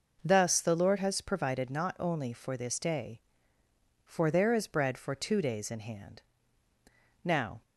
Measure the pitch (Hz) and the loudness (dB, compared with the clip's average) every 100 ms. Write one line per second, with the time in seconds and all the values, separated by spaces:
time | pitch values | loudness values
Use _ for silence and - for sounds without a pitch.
0 | _ _ 160 190 175 - - 170 185 202 | _ _ 4 6 6 2 2 4 4 2
1 | 196 190 - 185 135 131 127 143 180 - | 0 -4 -4 -2 -2 -2 -4 -4 -4 -4
2 | 175 165 127 120 - 127 123 - 170 156 | -4 -2 -6 -8 -8 -6 -6 -4 -2 -4
3 | 113 110 _ _ _ _ _ _ _ _ | -6 -14 _ _ _ _ _ _ _ _
4 | _ - 160 170 214 233 - 156 135 127 | _ 0 2 4 4 2 0 0 0 -2
5 | - 139 - 214 147 110 104 113 107 104 | -6 -6 0 0 0 -2 -6 -8 -8 -10
6 | - - _ _ _ _ _ _ _ _ | -12 -18 _ _ _ _ _ _ _ _
7 | _ _ 175 156 110 113 _ | _ _ 0 0 0 -10 _